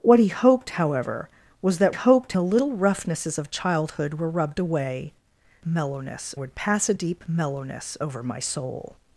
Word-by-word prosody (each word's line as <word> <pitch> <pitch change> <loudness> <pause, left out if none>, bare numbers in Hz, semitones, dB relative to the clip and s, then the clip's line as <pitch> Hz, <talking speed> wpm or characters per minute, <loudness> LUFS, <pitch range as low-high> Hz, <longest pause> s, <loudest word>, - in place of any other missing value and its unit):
What 240 +1 +9
he 225 - +7
hoped, 250 +7 +4
however, 145 -7 -2 0.3
was 190 -1 +2
that 195 0 +4
hoped 255 -3 +4
the 185 -1 +2
little 240 +9 +2
roughnesses 175 -6 0
of 150 -1 -6
childhood 155 -3 -2
were 165 +1 -3
rubbed 160 -1 -2
away, 150 -4 -3 0.5
mellowness 140 -5 -4
would 135 -2 -10
pass 210 +1 +1
a - - +5
deep 180 -3 -3
mellowness 140 -5 -4
over 135 -5 -6
my 125 0 -6
soul. 130 0 -6
165 Hz, 155 wpm, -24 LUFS, 145-195 Hz, 0.5 s, What